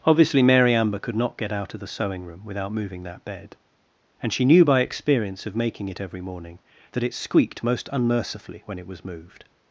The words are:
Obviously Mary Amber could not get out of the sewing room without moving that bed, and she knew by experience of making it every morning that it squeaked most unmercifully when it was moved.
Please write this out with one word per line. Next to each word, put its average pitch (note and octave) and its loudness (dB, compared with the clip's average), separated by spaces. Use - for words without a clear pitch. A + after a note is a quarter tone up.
Obviously D#3 4
Mary B2+ 6
Amber A2 2
could G#2 -6
not A#2 -2
get G#2 -6
out G2+ -4
of G#2 -10
the G2 -10
sewing F#2+ -4
room F2 -12
without G2+ -6
moving F#2+ -6
that F2 -12
bed, F#2 -12
and A2+ -2
she B2+ 0
knew D#3+ 8
by C3+ 4
experience A#2 -2
of G2+ -8
making A2 -2
it F#2 -8
every F#2 -8
morning F2 -10
that A#2 -2
it - -4
squeaked - 0
most A#2 -2
unmercifully A#2+ -2
when G2 -8
it F2+ -14
was F#2 -12
moved. E2+ -14